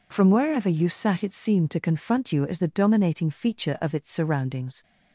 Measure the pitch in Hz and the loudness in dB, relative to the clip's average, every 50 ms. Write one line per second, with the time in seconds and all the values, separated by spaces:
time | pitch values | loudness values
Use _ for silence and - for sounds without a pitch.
0 | _ _ - - 196 190 196 233 277 311 311 262 196 196 165 156 170 175 - - | _ _ 0 4 6 6 6 4 2 2 0 0 0 0 2 2 0 0 0 0
1 | - 220 185 175 - 196 - - - 226 208 185 160 151 - 165 - 170 165 151 | 0 0 0 0 -4 -6 -4 -4 0 2 2 2 2 0 -2 -2 0 0 -2 -2
2 | - - 233 254 262 - 160 143 139 147 180 165 180 - _ - 196 208 220 214 | 0 -2 -2 -2 0 -2 0 0 0 -2 -2 -2 -2 -2 _ 2 2 4 4 4
3 | 196 170 156 - 170 156 - - - 240 220 - - 156 139 - - 156 151 147 | 2 2 0 0 -2 -4 -4 -2 -4 -4 -4 -2 -4 -4 -4 -2 -4 -4 -4 -6
4 | _ - - - 165 156 156 139 131 131 131 131 127 131 - - - _ _ _ | _ -6 -4 -4 -2 0 0 -2 -2 -4 -4 -6 -8 -8 -8 -10 -12 _ _ _
5 | _ _ | _ _